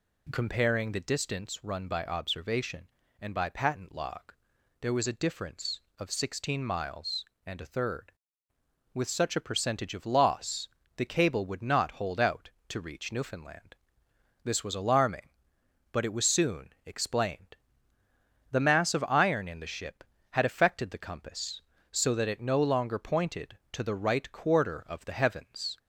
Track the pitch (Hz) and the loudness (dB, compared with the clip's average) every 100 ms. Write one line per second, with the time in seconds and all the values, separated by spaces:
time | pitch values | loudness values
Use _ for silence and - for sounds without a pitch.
0 | _ _ - 131 117 - 117 113 110 101 | _ _ -6 -2 -2 2 4 4 0 -4
1 | - 139 - 95 104 - 104 95 92 87 | 0 -2 0 -6 -6 -10 -6 -6 -2 -2
2 | - 85 82 - 82 117 - 82 85 _ | -2 -4 -4 -4 -2 -2 -2 -10 -16 _
3 | _ _ 104 95 87 - 139 127 92 78 | _ _ -6 -2 -2 0 -2 -2 -10 -8
4 | 69 - - _ _ _ _ _ 120 123 | -6 -8 -16 _ _ _ _ _ -2 0
5 | 120 120 165 - 87 - - - _ _ | -2 -2 -4 -2 -10 -6 -6 -6 _ _
6 | 98 - 135 - - 139 127 87 71 76 | -8 -4 -4 -4 -4 -4 -2 -2 -2 -8
7 | - - - _ - 92 85 127 120 85 | -6 -6 -6 _ -12 -10 -6 -2 -2 -2
8 | - _ _ _ _ _ _ _ _ 127 | -10 _ _ _ _ _ _ _ _ -4
9 | 123 - 170 156 - 110 123 110 98 92 | -2 0 2 0 -2 -2 0 -2 -4 -6
10 | 113 131 127 65 - - - _ _ - | 2 6 6 4 -6 -8 -10 _ _ -6
11 | 127 160 170 110 95 92 117 139 85 - | -2 4 4 4 -2 -4 2 2 2 -2
12 | 98 90 117 78 - _ _ 113 85 71 | -4 2 2 2 -12 _ _ -8 -8 -10
13 | - 117 135 87 73 78 - - _ _ | -6 -6 -6 -10 -12 -18 -20 -20 _ _
14 | _ _ _ _ 120 113 104 95 101 131 | _ _ _ _ -4 -2 -2 -4 4 4
15 | 127 76 _ _ _ _ _ _ _ 120 | 4 0 _ _ _ _ _ _ _ -2
16 | 113 110 - - 156 80 65 _ - - | -2 0 2 4 2 0 -12 _ -16 -8
17 | - 117 110 76 95 - _ _ _ _ | -2 0 0 -4 -18 -20 _ _ _ _
18 | _ _ _ _ _ 131 143 156 175 160 | _ _ _ _ _ 2 6 4 4 0
19 | 127 135 190 123 92 82 92 - 82 _ | 2 4 4 2 -4 -8 -8 -8 -8 _
20 | - _ _ - 127 - 175 - 107 - | -20 _ _ 2 2 4 2 4 -6 -6
21 | - 80 - - - - _ _ _ - | -10 -10 -10 -8 -8 -10 _ _ _ 0
22 | 135 117 110 104 123 135 147 131 120 110 | 2 2 2 0 2 4 4 4 2 -4
23 | - 156 175 - - - _ - 107 101 | 0 0 0 -4 -10 -14 _ -4 -2 2
24 | 107 127 - - 156 160 107 76 - 85 | 2 2 0 -4 4 6 4 -2 -8 -10
25 | - - 127 98 - - - - | -8 2 2 2 -14 -10 -8 -8